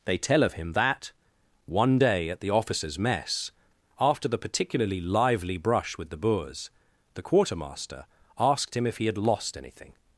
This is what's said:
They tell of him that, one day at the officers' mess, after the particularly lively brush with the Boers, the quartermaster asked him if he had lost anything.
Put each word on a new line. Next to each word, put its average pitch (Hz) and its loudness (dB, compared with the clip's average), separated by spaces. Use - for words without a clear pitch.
They 110 0
tell 143 4
of 107 2
him 82 -8
that, 120 0
one 123 4
day 101 4
at 87 -6
the 98 -2
officers' 98 0
mess, 107 -2
after 139 2
the 113 0
particularly 107 -2
lively 95 0
brush 101 0
with 85 -10
the 80 -10
Boers, 82 -2
the 92 -10
quartermaster 76 -2
asked 135 2
him 120 0
if 113 -4
he 110 0
had 107 -2
lost 104 -2
anything. 67 -16